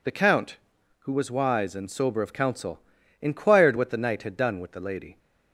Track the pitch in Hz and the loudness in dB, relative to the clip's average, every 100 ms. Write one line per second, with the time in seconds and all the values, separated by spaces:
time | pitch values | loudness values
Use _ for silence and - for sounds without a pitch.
0 | - - 202 151 101 - _ _ _ _ | -8 2 4 4 0 -18 _ _ _ _
1 | - 135 123 123 135 117 98 98 98 - | -4 -4 -2 -2 0 0 -2 -6 -10 -2
2 | 131 110 104 - 135 120 92 80 _ _ | -2 0 -6 -2 -2 -2 -10 -10 _ _
3 | _ _ 147 143 - 208 156 113 123 113 | _ _ -8 -2 6 8 6 4 -2 -2
4 | 120 107 110 92 123 95 87 92 92 92 | -4 -4 -8 -4 -4 -2 -10 -10 -8 -8
5 | 78 - _ _ _ | -10 -20 _ _ _